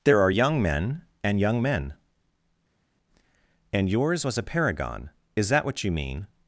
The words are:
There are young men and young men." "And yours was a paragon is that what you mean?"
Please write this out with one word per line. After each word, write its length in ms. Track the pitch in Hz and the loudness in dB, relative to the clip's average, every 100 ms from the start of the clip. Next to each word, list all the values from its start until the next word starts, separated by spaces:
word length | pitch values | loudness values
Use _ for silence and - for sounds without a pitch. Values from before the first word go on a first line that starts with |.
There 160 | - 107 | 6 6
are 120 | 95 | 6
young 320 | 107 131 156 | 4 2 2
men 400 | 92 73 101 156 - _ | 2 0 -2 -6 -12 _
and 200 | 104 101 | -2 0
young 200 | 101 117 | 2 0
men." 320 | 131 113 69 - _ _ _ _ _ _ _ _ _ _ _ _ _ _ _ _ _ | -2 -2 -6 -12 _ _ _ _ _ _ _ _ _ _ _ _ _ _ _ _ _
"And 180 | 101 95 | -2 0
yours 360 | 107 147 175 | 0 0 -2
was 120 | 135 117 | -4 -4
a 60 | |
paragon 680 | - 165 147 73 64 55 62 _ _ | -4 -2 -2 -2 -6 -8 -14 _ _
is 140 | - 104 | -4 0
that 160 | 143 | 0
what 180 | 143 - | 0 -6
you 80 | 104 | -4
mean?" 360 | 80 67 67 101 _ | -4 -4 -8 -12 _